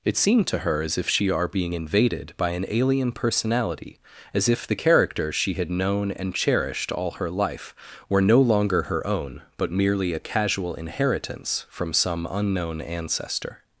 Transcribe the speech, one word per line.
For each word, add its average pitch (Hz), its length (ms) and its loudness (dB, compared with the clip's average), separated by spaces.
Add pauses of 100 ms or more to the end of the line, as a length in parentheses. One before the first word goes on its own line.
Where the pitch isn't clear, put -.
It 104 140 0
seemed 214 300 4
to 90 120 -2
her 78 220 0
as 80 160 -2
if 90 100 -2
she - 220 0
are 87 180 2
being 87 280 -2
invaded 82 640 0
by 87 140 0
an 90 180 -2
alien 127 420 0
personality; 113 880 -2 (340)
as 101 140 2
if 120 180 2
the - 100 -2
character 92 580 2
she - 220 -2
had 82 160 -2
known 98 400 0
and 95 240 -4
cherished 82 580 -2
all 90 200 -2
her 87 180 -4
life 87 440 -4 (340)
were 98 120 4
no 107 200 8
longer 104 420 4
her - 240 -4
own, 82 360 -4 (140)
but - 160 -2
merely 98 400 2
a 80 80 -2
casual 98 540 -2
inheritance 82 960 -4
from 82 220 -4
some 85 380 0
unknown 90 520 -2
ancestor. - 760 -6 (200)